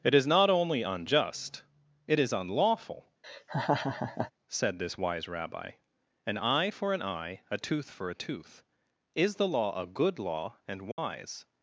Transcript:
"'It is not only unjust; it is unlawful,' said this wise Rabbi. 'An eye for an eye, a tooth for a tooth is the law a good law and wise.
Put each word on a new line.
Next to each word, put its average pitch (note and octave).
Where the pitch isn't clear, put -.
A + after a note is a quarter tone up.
"'It C#3
is C3+
not F#3+
only E3+
unjust; F#2
it D3+
is B2+
unlawful,' G#2
said G2
this F2
wise F2
Rabbi. E2
'An G#2
eye C#3
for G3
an F#3
eye, F2
a G#2
tooth D3+
for F#2
a F2
tooth -
is G3
the G3+
law A#2
a F2+
good D3+
law F2
and G2
wise. G2+